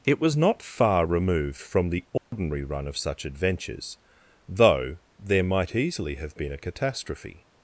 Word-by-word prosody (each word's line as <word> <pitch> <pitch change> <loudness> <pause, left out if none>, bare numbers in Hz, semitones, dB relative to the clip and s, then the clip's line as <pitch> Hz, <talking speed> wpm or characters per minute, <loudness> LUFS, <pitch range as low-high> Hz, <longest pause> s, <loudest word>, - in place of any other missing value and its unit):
"It 140 +1 +4
was 160 -1 +3
not 175 +9 +3
far 95 -8 +3
removed 85 -4 0
from 90 -1 0
the 85 +1 -3
ordinary 80 - -4
run 70 0 -6
of 70 - -9
such - - -3
adventures, 90 +6 -3 0.5
though 65 +5 +5 0.2
there 100 -2 +2
might 95 +2 0
easily 120 - -1
have 75 +1 -10
been 70 -1 -6
a 70 - -8
catastrophe. 120 - -6
90 Hz, 155 wpm, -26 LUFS, 75-110 Hz, 0.5 s, though